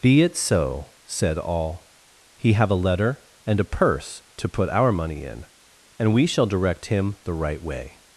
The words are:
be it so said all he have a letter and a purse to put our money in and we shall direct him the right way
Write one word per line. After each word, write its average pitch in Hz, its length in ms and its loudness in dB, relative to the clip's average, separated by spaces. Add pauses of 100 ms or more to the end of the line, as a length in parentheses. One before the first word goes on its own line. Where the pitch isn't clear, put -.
be 135 220 6
it 170 120 0
so 73 560 -2 (140)
said 80 320 -2
all 82 560 -6 (420)
he 113 180 2
have 104 180 4
a 101 40 4
letter 95 480 0 (220)
and 107 140 0
a 104 40 0
purse - 600 -2 (140)
to - 120 -6
put 92 200 -2
our 120 220 2
money 80 320 -4
in 60 220 -12 (540)
and 110 160 2
we 127 120 4
shall 151 200 0
direct 92 400 -2
him 101 400 -2
the 90 80 -4
right 78 300 -4
way 69 380 -10 (160)